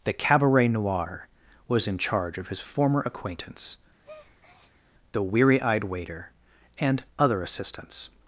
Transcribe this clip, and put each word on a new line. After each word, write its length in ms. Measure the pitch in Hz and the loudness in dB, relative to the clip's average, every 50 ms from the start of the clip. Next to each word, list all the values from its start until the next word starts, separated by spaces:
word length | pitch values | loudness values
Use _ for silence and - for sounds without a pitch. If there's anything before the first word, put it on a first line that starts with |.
| _ | _
The 100 | 110 101 | -4 -4
Cabaret 560 | - - - 143 147 143 139 135 131 123 117 | -4 2 4 4 6 6 6 6 6 4 4
Noir 580 | 113 110 104 98 95 90 85 85 90 - - _ _ _ _ _ - - - | 2 0 0 0 0 -2 -2 -4 -8 -14 -16 _ _ _ _ _ -20 -20 -4
was 200 | - 123 113 - | 0 0 0 0
in 100 | 107 98 | 0 -2
charge 400 | 90 - - - 101 90 87 85 | -4 -2 -2 0 -2 -2 -2 -6
of 100 | 95 92 | -8 -8
his 120 | - 98 - | -8 -10 -10
former 420 | - - - 143 143 139 143 143 - | -10 -8 -2 0 2 2 2 0 -2
acquaintance, 720 | 123 - - - 104 87 - - - - - - - - _ _ _ _ _ _ - 622 622 587 - _ _ _ - - _ - _ _ _ _ _ _ _ _ _ | -4 -8 -6 -8 -8 -8 -8 -12 -14 -12 -12 -10 -10 -12 _ _ _ _ _ _ -20 -20 -20 -20 -20 _ _ _ -20 -20 _ -20 _ _ _ _ _ _ _ _ _
the 100 | - 110 | -4 -4
weary 380 | 98 92 101 113 131 135 131 131 | -2 2 4 6 6 6 6 4
eyed 240 | - 120 110 107 104 | 4 2 0 0 0
waiter, 480 | 95 92 90 85 - - 82 - - _ _ _ _ _ _ _ _ _ - | -4 -6 -6 -8 -10 -12 -14 -14 -18 _ _ _ _ _ _ _ _ _ -2
and 260 | 156 135 135 131 - - _ - | 0 0 0 0 -4 -10 _ 2
other 240 | 147 131 110 92 | 2 2 2 0
assistants. 680 | 87 - - - - - - - - - - - - - _ _ _ | -2 -6 -6 -6 -8 -8 -10 -12 -14 -12 -10 -10 -10 -12 _ _ _